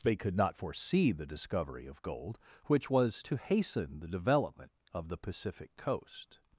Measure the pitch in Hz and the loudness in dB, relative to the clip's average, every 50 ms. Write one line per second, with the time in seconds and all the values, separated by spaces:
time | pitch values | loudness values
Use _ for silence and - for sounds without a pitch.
0 | - 120 110 92 - 104 87 98 98 90 - - 95 80 71 - - - - 190 | 4 2 2 2 0 0 4 4 2 2 2 -4 -8 -8 -8 -8 -2 2 4 6
1 | 185 127 87 76 76 71 76 73 - - - 90 80 69 65 62 - 67 69 - | 6 6 4 2 -4 -8 -8 -10 -6 -2 -2 -2 -2 -2 -6 -10 -10 -12 -14 -10
2 | - 87 69 - - 98 113 _ _ - - - _ - 147 135 - - 131 131 | -8 -6 -6 -6 -6 -10 -10 _ _ -20 -20 -20 _ 2 2 2 4 4 4 4
3 | 123 117 - - - - 147 123 - - 190 220 196 - - 117 87 76 - 76 | 4 4 0 -4 -6 -4 -4 -4 0 2 2 2 2 0 -2 -4 -4 -4 -8 -10
4 | 80 82 87 92 87 120 139 147 113 80 - - 65 - _ _ _ _ - 90 | -8 -6 -6 -2 2 4 4 4 2 0 -6 -14 -20 -20 _ _ _ _ -8 -8
5 | 82 80 87 - - 101 90 - - 101 - - 78 - _ - - 143 123 - | -6 -6 -8 -6 -6 -8 -6 -4 -6 -6 -6 -8 -16 -18 _ -8 -4 -4 -4 -4
6 | - - - - - _ - _ _ _ _ | -4 -12 -18 -18 -18 _ -20 _ _ _ _